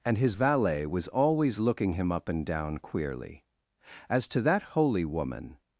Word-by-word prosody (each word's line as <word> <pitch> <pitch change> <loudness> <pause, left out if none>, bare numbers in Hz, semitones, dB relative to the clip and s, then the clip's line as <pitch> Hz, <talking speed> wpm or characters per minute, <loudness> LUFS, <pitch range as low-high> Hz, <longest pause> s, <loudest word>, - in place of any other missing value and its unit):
And 120 -2 +1
his 130 -1 +3
valet 125 - +2
was 90 +2 -4
always 145 -4 +2
looking 110 -4 +1
him 90 +1 -1
up 85 +1 -4
and 80 -3 -2
down 75 -2 -4
queerly. 65 -5 -7 0.6
As 125 -1 +1
to - - -1
that 190 +6 +1
holy 135 - +3
woman 75 -6 -6
95 Hz, 165 wpm, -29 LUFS, 80-130 Hz, 0.6 s, his